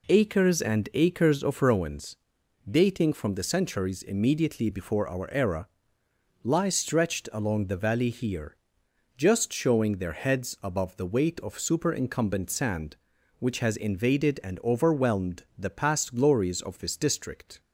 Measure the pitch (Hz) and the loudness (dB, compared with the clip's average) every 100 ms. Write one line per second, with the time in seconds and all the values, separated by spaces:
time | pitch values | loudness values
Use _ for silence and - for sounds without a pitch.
0 | - 190 214 202 185 170 107 107 104 127 | 6 4 6 4 4 2 0 0 0 2
1 | 175 - 165 143 139 - 135 101 80 71 | 0 4 2 4 -2 2 4 4 0 -8
2 | - - _ _ _ _ - 127 196 190 | -12 -18 _ _ _ _ -2 4 4 4
3 | 160 - 110 95 - 175 185 - 95 95 | 0 2 -2 -2 -2 -2 -2 -2 -2 -4
4 | - 98 117 156 156 - 110 98 - 104 | -4 0 2 2 0 0 -2 -2 -2 -2
5 | 71 92 90 139 120 80 - _ _ _ | -2 -6 -4 0 0 -2 -6 _ _ _
6 | _ _ _ _ 107 160 196 - - 151 | _ _ _ _ -2 0 0 -2 0 0
7 | 165 - - 110 104 107 98 95 107 117 | 0 -2 -8 -4 0 0 -2 -2 0 0
8 | 123 117 113 87 73 _ _ _ _ _ | 0 -2 -4 -4 -8 _ _ _ _ _
9 | _ - 175 233 - - 131 117 107 95 | _ 2 4 4 0 -2 2 2 2 -2
10 | 87 80 135 135 123 - 98 92 90 - | -4 -4 0 0 -2 -10 -4 -2 -2 -4
11 | 92 117 156 165 104 - - 165 170 139 | -2 0 0 -2 -10 -8 -2 0 0 -2
12 | 127 - 107 98 87 - 131 85 78 - | -4 0 0 0 -4 -2 -2 -2 -6 -12
13 | _ _ _ _ 123 - 117 107 107 92 | _ _ _ _ -4 0 -2 -2 -4 0
14 | 120 139 151 139 95 92 117 120 165 151 | 0 2 2 0 -8 -4 -2 2 2 2
15 | 123 101 90 90 _ - 104 - 147 151 | 2 2 0 -6 _ -8 -8 -2 -2 0
16 | - 120 143 131 90 90 - - 90 - | -4 2 4 4 2 -2 -8 -10 -8 -2
17 | 147 - - - - - _ | -2 -2 -8 -14 -18 -20 _